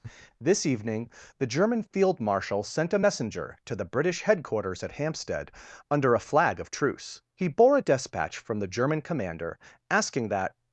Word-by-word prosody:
This 200 0 +3
evening 115 -4 -2 0.3
the 135 - 0
German 205 - +2
Field 190 -2 +2
Marshal 100 -2 -1
sent 155 - -2
a 205 0 +4
messenger 145 - -1
to - - -6
the - - -7
British 180 -1 0
headquarters 110 - 0
at - - -8
Hampstead 155 +1 -4 0.4
under 145 -4 +4
a 105 -5 +2
flag - - +3
of - - -9
truce. - - -3
He 185 - -1
bore 240 - +7
a 270 - +2
despatch 130 -1 0
from 115 -2 -6
the 100 - -3
German 130 +11 0
Commander 90 - -5 0.4
asking 110 - +1
that 95 -2 -2
135 Hz, 170 wpm, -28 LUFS, -, 0.4 s, bore